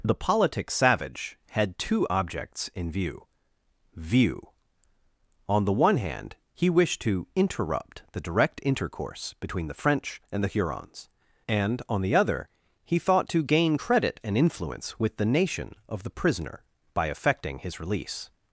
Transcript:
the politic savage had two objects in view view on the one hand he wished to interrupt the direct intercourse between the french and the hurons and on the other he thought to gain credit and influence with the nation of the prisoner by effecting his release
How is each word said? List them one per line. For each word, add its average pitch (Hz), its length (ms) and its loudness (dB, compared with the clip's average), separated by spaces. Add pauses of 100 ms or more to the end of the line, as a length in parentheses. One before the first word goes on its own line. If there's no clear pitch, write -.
the - 120 2
politic 190 560 0
savage 82 680 0 (140)
had 104 260 0
two 220 320 0
objects - 640 -4
in 85 180 -4
view 85 360 -4 (680)
view 82 480 2 (1040)
on 101 180 4
the 101 140 2
one 185 180 6
hand 62 400 -6 (180)
he 180 160 2
wished 170 300 2
to 95 340 0
interrupt 98 680 -2 (120)
the - 80 -4
direct 95 420 0
intercourse - 760 -4
between 90 280 -4
the 71 120 -10
french - 400 -2 (120)
and 101 120 0
the 98 40 0
hurons - 600 -4 (400)
and 107 400 0
on 104 140 0
the 95 140 2
other 123 340 2 (340)
he - 140 0
thought 185 320 2
to 165 140 0
gain 156 340 2
credit 147 480 0
and 104 160 0
influence 85 600 -2
with 110 160 0
the 104 100 0
nation 120 480 0 (140)
of 101 160 -8
the 117 100 -10
prisoner 92 480 -2 (320)
by 82 140 0
effecting 73 500 -2
his - 220 -10
release 85 500 -6 (220)